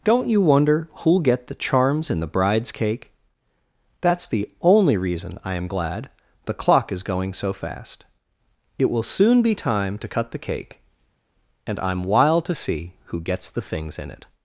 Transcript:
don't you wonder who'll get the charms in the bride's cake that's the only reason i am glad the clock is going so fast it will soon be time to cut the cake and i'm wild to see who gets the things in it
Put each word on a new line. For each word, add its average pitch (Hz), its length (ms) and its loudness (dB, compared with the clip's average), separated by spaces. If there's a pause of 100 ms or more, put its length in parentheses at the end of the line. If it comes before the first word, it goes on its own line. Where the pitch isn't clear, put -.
don't 247 260 2
you 214 120 4
wonder 151 520 4
who'll 175 260 4
get 131 260 2
the - 80 -14
charms 139 560 0
in 85 120 0
the 80 60 -2
bride's 101 440 0
cake - 400 -6 (880)
that's 175 240 0
the 101 240 -2 (100)
only 180 380 4
reason 87 460 -4
i - 100 -4
am 90 140 -4
glad 90 420 -4 (360)
the 110 100 -4
clock 147 360 2
is 92 120 -6
going 92 300 -4
so 95 200 -4
fast - 520 -12 (720)
it 135 60 2
will 117 180 0
soon 233 400 2
be 226 100 2
time 101 460 -2
to - 80 -10
cut 117 260 -4
the - 80 -10
cake - 400 -8 (880)
and 104 140 -4
i'm 92 260 -2
wild 147 400 2
to - 100 -2
see 85 400 -6 (120)
who 90 140 -6
gets 90 300 -4
the - 140 -6
things 78 340 -8
in 73 140 -10
it - 160 -18 (180)